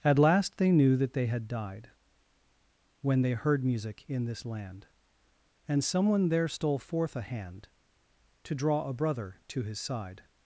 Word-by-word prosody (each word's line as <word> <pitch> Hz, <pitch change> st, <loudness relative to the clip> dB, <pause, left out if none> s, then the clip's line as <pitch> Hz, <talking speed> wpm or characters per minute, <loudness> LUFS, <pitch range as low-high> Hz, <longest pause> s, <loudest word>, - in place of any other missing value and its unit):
At 145 Hz, -2 st, +5 dB
last 165 Hz, +7 st, +5 dB
they 185 Hz, -1 st, +4 dB
knew 135 Hz, -6 st, +7 dB
that 135 Hz, -1 st, 0 dB
they 130 Hz, -3 st, 0 dB
had 115 Hz, -1 st, -3 dB
died 110 Hz, -3 st, -8 dB, 1.1 s
When 135 Hz, -2 st, +3 dB
they 125 Hz, -1 st, +2 dB
heard 145 Hz, +3 st, +1 dB
music 110 Hz, -5 st, -3 dB
in 125 Hz, -3 st, -3 dB
this 115 Hz, 0 st, -7 dB
land, 100 Hz, -4 st, -10 dB, 0.8 s
And 145 Hz, -1 st, +1 dB
someone 190 Hz, +4 st, +3 dB
there 165 Hz, 0 st, +2 dB
stole 145 Hz, -2 st, -1 dB
forth 165 Hz, +4 st, -3 dB
a 125 Hz, -, -4 dB
hand 100 Hz, -4 st, -10 dB, 0.8 s
To 155 Hz, -, -5 dB
draw 150 Hz, +2 st, 0 dB
a 135 Hz, -, -4 dB
brother 120 Hz, -10 st, -3 dB
to 130 Hz, -, -4 dB
his 110 Hz, -2 st, -7 dB
side. 110 Hz, -9 st, -7 dB
130 Hz, 165 wpm, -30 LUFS, 110-150 Hz, 1.1 s, knew